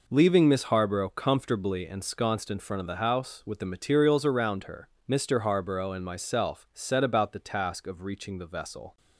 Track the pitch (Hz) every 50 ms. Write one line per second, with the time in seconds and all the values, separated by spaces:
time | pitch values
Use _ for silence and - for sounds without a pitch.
0 | _ _ - 139 165 185 175 180 160 147 139 127 - - 113 110 107 101 101 98
1 | 95 92 _ - - 139 135 135 - - 123 101 92 98 92 90 90 80 98 98
2 | 95 - - - 120 113 113 107 - - 107 101 - - 104 98 92 85 - 101
3 | 113 117 123 131 127 - - - _ 101 107 - 101 92 90 - - - 143 147
4 | 147 151 147 143 135 147 131 120 117 110 101 95 - - 80 - - _ _ _
5 | _ - 127 139 - - 135 120 107 107 101 98 92 98 95 92 95 95 95 92
6 | 90 90 87 90 - - - 117 101 82 73 - - _ _ - - - 131 131
7 | 139 123 117 110 107 - - 98 _ - - 104 95 87 87 - _ - 92 85
8 | 92 98 101 - - 104 98 90 87 80 90 82 73 - - - 55 - _ _
9 | _ _ _